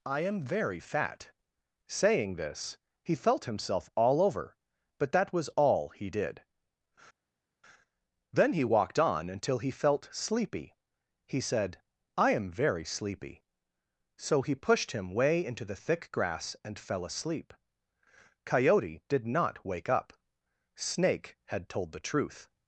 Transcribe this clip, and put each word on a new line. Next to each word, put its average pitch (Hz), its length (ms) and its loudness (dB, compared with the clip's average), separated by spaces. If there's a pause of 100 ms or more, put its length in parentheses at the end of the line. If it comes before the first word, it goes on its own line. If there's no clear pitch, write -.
I 139 160 -2
am 196 200 -2
very 131 380 -2
fat." - 500 -2 (560)
Saying 139 500 2
this, - 440 -8 (260)
he 175 80 0
felt 226 320 2
himself 101 500 -4
all 127 240 4
over; 110 360 0 (420)
but 139 140 -2
that 190 200 2
was 170 180 -2
all 101 400 4
he 101 200 -8
did. 90 340 -4 (1900)
Then 233 220 4
he 156 100 2
walked 104 360 2
on 87 300 2
until 117 280 -2
he 131 140 -4
felt - 400 0
sleepy. - 640 -6 (500)
He 139 140 -4
said, 104 420 -2 (340)
"I 240 160 4
am 101 200 -2
very 92 320 0
sleepy." 90 580 -8 (760)
So 143 260 2
he 139 140 -2
pushed - 360 0
him 95 200 -6
way 147 320 2
into 117 200 -8
the 98 180 -10
thick - 300 -2
grass 87 520 -2
and 107 140 -10
fell 95 260 -4
asleep. - 480 -8 (920)
Coyote 131 640 4
did 127 180 2
not 135 400 -2
wake 90 240 -4
up. - 240 0 (600)
Snake - 600 -2 (100)
had 95 220 -6
told 87 240 -4
the 80 140 -12
truth. - 420 -4 (200)